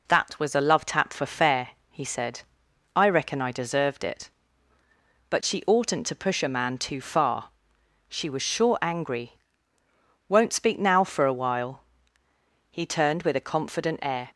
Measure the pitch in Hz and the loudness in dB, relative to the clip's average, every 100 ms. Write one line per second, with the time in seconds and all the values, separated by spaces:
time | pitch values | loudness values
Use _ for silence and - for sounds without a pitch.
0 | - 170 - - 151 143 143 156 - 156 | 4 2 2 -4 -2 0 4 2 2 -2
1 | - - 135 - 160 127 123 _ _ - | -2 -4 -6 2 2 2 -4 _ _ -12
2 | 139 - 120 120 - _ _ _ _ 175 | -8 -6 -6 -8 -18 _ _ _ _ 2
3 | 202 170 - 143 127 123 120 139 139 - | 4 4 0 -4 -4 -4 -2 0 0 -2
4 | 92 - - _ _ _ _ _ _ _ | -8 -8 -16 _ _ _ _ _ _ _
5 | _ _ _ - - 196 - 226 233 175 | _ _ _ -2 -2 -2 2 2 2 -4
6 | - 180 196 185 143 131 123 127 - 139 | -4 -4 -2 -2 -2 -2 -4 -4 -6 -8
7 | - 165 139 113 - _ _ _ _ _ | -2 0 0 -2 -8 _ _ _ _ _
8 | _ - 165 131 - - 233 233 170 170 | _ -8 -6 -4 -4 2 2 2 -2 -4
9 | 147 120 120 _ _ _ _ _ _ _ | -4 -6 -8 _ _ _ _ _ _ _
10 | _ _ _ 202 233 - 226 - 196 185 | _ _ _ 4 4 0 0 2 4 4
11 | 185 - 139 127 127 123 123 131 _ _ | 4 2 2 2 0 0 -2 -8 _ _
12 | _ _ _ _ _ _ _ - 165 - | _ _ _ _ _ _ _ -8 -4 2
13 | 147 147 160 139 - 160 156 - 160 160 | 2 2 0 -2 -2 -4 -2 -4 -4 -4
14 | 143 127 127 | -6 -6 -8